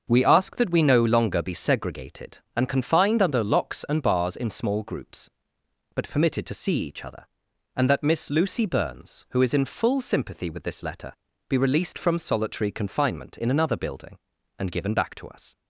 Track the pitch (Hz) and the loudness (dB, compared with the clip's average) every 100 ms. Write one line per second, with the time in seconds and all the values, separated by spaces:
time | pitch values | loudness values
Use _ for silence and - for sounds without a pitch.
0 | - 120 - 165 - - 214 170 151 127 | 4 4 6 4 2 -2 2 4 6 6
1 | 117 117 113 87 82 87 - 123 92 76 | 6 4 4 0 -2 -2 0 0 -2 -6
2 | 65 - - - _ - 127 135 - 165 | -12 -14 -16 -16 _ -2 0 0 2 4
3 | 202 220 180 131 104 151 - - - 151 | 4 4 2 2 2 0 0 -8 -2 0
4 | 117 90 90 - 117 - 110 104 107 80 | 2 2 0 -2 -4 -2 -2 -2 -2 -8
5 | - - - _ _ _ _ _ _ - | -8 -12 -12 _ _ _ _ _ _ -6
6 | - 143 160 - 87 - - 147 76 - | -2 2 2 0 -6 -4 0 0 -2 -8
7 | 69 - - _ _ _ _ - 127 139 | -12 -14 -20 _ _ _ _ 0 2 2
8 | 147 160 - 147 190 - 214 120 76 62 | 2 0 2 0 0 0 0 0 -2 -6
9 | - - - 123 127 143 135 - 226 269 | -14 -14 -4 0 2 2 0 0 0 0
10 | - 175 113 - 87 80 87 - 82 76 | 0 -2 -2 -6 -6 -4 -6 -6 -8 -8
11 | 67 - _ _ _ 131 131 151 180 - | -14 -16 _ _ _ 0 2 2 0 -2
12 | 180 165 - 110 107 - 104 - 104 - | -2 0 -2 -2 -2 -2 -4 -2 -4 0
13 | 139 80 67 - 117 143 156 120 76 67 | 0 -2 -10 -4 0 2 0 -2 -4 -6
14 | - 92 _ _ _ _ 95 101 98 107 | -14 -18 _ _ _ _ -4 -2 0 0
15 | - - - - - - | -2 -6 -14 -12 -14 -14